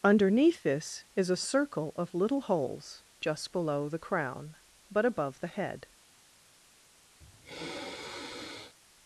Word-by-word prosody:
Underneath 215 - +7
this 145 +4 -1
is 190 -2 +2
a 180 - +4
circle 200 - +1
of 175 +1 -4
little 210 +11 +2
holes 275 - -2 0.2
just 155 -2 -2
below 150 -5 -1
the 165 - -3
crown, 155 -3 -3 0.3
but 210 +2 +3
above 150 - 0
the 175 - -5
head. 170 - -6
180 Hz, 105 wpm, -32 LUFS, 155-210 Hz, 0.3 s, Underneath